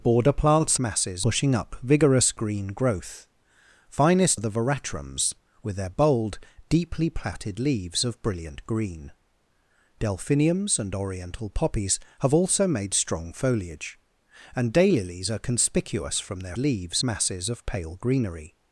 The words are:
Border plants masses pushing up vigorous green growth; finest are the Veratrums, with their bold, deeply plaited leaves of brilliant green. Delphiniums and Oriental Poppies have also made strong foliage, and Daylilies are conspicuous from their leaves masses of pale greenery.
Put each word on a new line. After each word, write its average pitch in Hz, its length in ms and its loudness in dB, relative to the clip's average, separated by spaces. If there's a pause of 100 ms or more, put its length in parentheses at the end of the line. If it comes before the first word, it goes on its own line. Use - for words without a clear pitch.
Border 120 300 4
plants 156 460 4
masses 98 480 -2
pushing 131 300 2
up - 280 -4
vigorous 131 480 6
green 104 380 -4
growth; 98 580 -4 (640)
finest 175 520 4
are - 60 -4
the 110 100 -2
Veratrums, 98 800 -2 (300)
with 101 140 -4
their 95 160 -6
bold, 120 480 2 (280)
deeply 165 400 2
plaited 101 520 -6
leaves 117 440 -2
of 120 200 -4
brilliant 82 420 -6
green. 90 460 -4 (880)
Delphiniums 147 800 2
and 98 160 -4
Oriental 95 540 -6
Poppies 110 500 -2 (220)
have 135 120 4
also 185 320 4
made 101 280 -2
strong 82 380 -2
foliage, 98 680 -4 (560)
and 120 180 0
Daylilies 98 560 2
are 110 160 -4
conspicuous 113 720 -2
from 92 220 -8
their 92 180 -10
leaves 113 440 -2
masses 98 460 -4
of - 160 -6
pale 87 320 -6
greenery. 98 640 -2 (140)